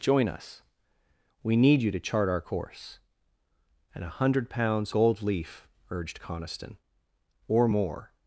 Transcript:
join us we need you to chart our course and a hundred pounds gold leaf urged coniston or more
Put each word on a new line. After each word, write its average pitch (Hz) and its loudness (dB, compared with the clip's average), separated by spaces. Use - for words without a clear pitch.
join 135 4
us - -10
we 113 2
need 135 6
you 107 0
to 90 -4
chart 104 0
our 90 0
course - -10
and 98 -10
a 85 -8
hundred 131 0
pounds 110 -2
gold 113 2
leaf 101 -4
urged 87 -8
coniston - -10
or 117 4
more 104 -2